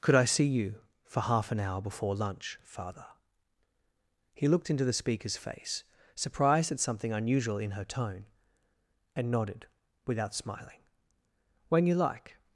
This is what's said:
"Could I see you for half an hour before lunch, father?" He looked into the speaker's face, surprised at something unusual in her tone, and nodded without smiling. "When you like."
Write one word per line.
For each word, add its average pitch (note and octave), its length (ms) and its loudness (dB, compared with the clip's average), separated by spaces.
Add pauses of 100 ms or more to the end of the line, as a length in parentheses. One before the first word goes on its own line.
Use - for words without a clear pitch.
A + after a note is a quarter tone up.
"Could C#3 140 6
I B2+ 100 8
see C#3+ 220 2
you G#2+ 320 -2 (260)
for - 160 -4
half A2 300 2
an A2+ 80 0
hour F#2+ 200 -2
before G2+ 360 -4
lunch, G2+ 480 -6
father?" - 420 -12 (1300)
He - 140 0
looked E3 240 2
into C#3 120 2
the B2 100 2
speaker's G#2+ 440 -2
face, - 460 -10 (320)
surprised D3+ 560 2
at C#3 80 -4
something A2+ 340 -2
unusual A2+ 460 2
in G2+ 180 -4
her G2+ 80 -6
tone, G#2 400 -6 (920)
and A#2+ 140 -2
nodded A2 380 -2 (400)
without A2 260 -2
smiling. - 480 -10 (880)
"When E3+ 160 6
you F3 80 4
like." - 440 -2 (180)